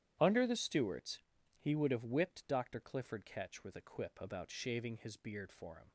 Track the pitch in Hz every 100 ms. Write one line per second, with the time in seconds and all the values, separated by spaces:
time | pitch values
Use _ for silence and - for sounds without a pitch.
0 | _ - 170 233 247 240 - 160 107 71
1 | - - _ _ _ - 147 151 147 120
2 | 117 131 185 - - 135 123 120 - 135
3 | 120 110 - - 92 - 98 - - -
4 | 113 - 95 92 85 - 131 120 117 113
5 | 113 101 113 104 95 - 87 82 104